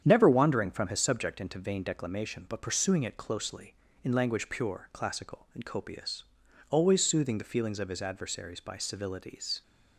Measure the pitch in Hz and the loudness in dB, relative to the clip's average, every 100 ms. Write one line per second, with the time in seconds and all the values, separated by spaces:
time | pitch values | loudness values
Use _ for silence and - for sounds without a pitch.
0 | 151 226 202 127 151 131 95 - 95 101 | 8 10 10 8 6 4 -2 -2 -2 0
1 | - 117 85 - 92 95 98 98 92 90 | 0 0 -4 -6 -10 -6 -6 -4 -4 -6
2 | 87 101 - - 90 110 - - - 180 | -6 -6 -6 -10 -10 -10 -4 0 2 2
3 | 110 - - 107 - - - _ _ _ | 0 -6 -6 -6 -6 -10 -18 _ _ _
4 | 131 123 123 110 - - 113 90 - - | 0 2 2 0 -4 -4 -4 -4 -12 -6
5 | 107 - - - - - - 104 92 87 | -6 -6 -12 -16 -16 -14 -8 -8 -8 -10
6 | - - - _ _ - - 151 180 190 | -8 -8 -12 _ _ -20 0 4 6 4
7 | - 156 135 107 - 120 110 104 95 90 | 4 2 2 -2 -2 -2 -2 -4 -6 -4
8 | 95 98 90 - 92 85 - 95 - 98 | -6 -8 -8 -8 -10 -12 -12 -10 -8 -6
9 | 98 92 - - - - _ _ _ | -6 -6 -12 -12 -8 -8 _ _ _